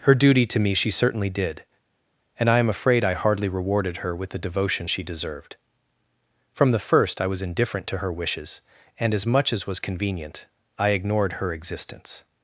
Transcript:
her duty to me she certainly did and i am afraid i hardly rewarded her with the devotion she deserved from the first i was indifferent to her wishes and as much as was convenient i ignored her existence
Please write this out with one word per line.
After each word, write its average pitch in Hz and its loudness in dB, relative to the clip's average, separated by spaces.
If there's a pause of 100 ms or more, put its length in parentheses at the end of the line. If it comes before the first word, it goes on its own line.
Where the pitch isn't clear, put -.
her 139 6
duty 127 6
to - 0
me 104 2
she - 0
certainly 104 0
did 92 -4 (760)
and 117 4
i 117 6
am 117 4
afraid 120 2
i 95 0
hardly 101 0
rewarded 92 -2
her 90 -4
with 92 -6
the 95 -8
devotion 95 -2
she 90 -6
deserved 80 -8 (920)
from 135 4
the 110 0
first 131 2
i 95 0
was 95 -2
indifferent 95 -2
to 98 -4
her 92 -4
wishes 82 -6 (360)
and 110 0
as 101 0
much 127 2
as 104 -4
was 92 -4
convenient 90 -6 (320)
i 104 2
ignored 101 0
her 92 -4
existence - -8 (200)